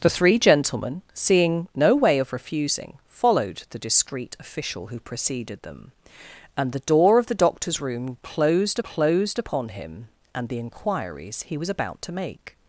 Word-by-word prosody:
The 170 Hz, -, +5 dB
three 180 Hz, +6 st, +4 dB
gentlemen, 145 Hz, -, +3 dB
seeing 170 Hz, -3 st, +2 dB
no 245 Hz, -, +5 dB
way 255 Hz, -, +4 dB
of 130 Hz, -1 st, -3 dB
refusing, 145 Hz, +2 st, -4 dB
followed 240 Hz, -4 st, 0 dB
the -, -, -11 dB
discreet 120 Hz, +3 st, +1 dB
official -, -, -8 dB
who 120 Hz, +1 st, -10 dB
preceded 120 Hz, -3 st, -5 dB
them, -, -, -17 dB, 0.7 s
and 135 Hz, -2 st, -1 dB
the 140 Hz, -, -5 dB
door 165 Hz, -, +6 dB
of 245 Hz, -, -2 dB
the 240 Hz, -, -3 dB
doctor's 170 Hz, -2 st, +1 dB
room 125 Hz, -2 st, -7 dB
closed 175 Hz, +8 st, +1 dB
closed 175 Hz, +8 st, 0 dB
upon 140 Hz, -, -4 dB
him 100 Hz, +2 st, -14 dB, 0.3 s
and 125 Hz, -2 st, -6 dB
the 125 Hz, -, -5 dB
inquiries 115 Hz, -3 st, -6 dB
he 160 Hz, -, -7 dB
was 165 Hz, +6 st, -5 dB
about 200 Hz, -, -5 dB
to 175 Hz, -, -9 dB
make. 180 Hz, -3 st, -9 dB
150 Hz, 160 wpm, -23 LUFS, 125-180 Hz, 0.7 s, door